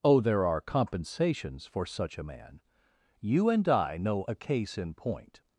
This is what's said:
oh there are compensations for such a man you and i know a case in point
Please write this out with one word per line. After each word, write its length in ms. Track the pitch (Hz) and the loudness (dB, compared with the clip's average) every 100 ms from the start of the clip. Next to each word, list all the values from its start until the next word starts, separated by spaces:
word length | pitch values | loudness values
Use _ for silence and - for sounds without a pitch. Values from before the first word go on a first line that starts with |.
oh 160 | 147 139 | 8 6
there 280 | 113 104 90 | 6 4 4
are 140 | 78 | 0
compensations 1040 | - 139 117 92 80 - 170 151 78 67 - | 0 -2 0 -4 -8 -2 0 0 -6 -12 -10
for 180 | 98 | -6
such 320 | 90 - 85 - | -6 -4 -6 -6
a 60 | |
man 400 | 76 - - 73 _ _ _ _ _ _ | -12 -12 -18 -20 _ _ _ _ _ _
you 300 | 104 143 220 | 0 2 4
and 180 | 226 180 | 2 2
i 300 | 120 73 82 | 2 2 -2
know 300 | 104 101 - | -2 -2 -4
a 80 | |
case 420 | 110 - 135 104 - | -8 -2 -2 -2 -6
in 160 | 87 | -8
point 480 | 80 - - - - _ | -6 -6 -6 -10 -20 _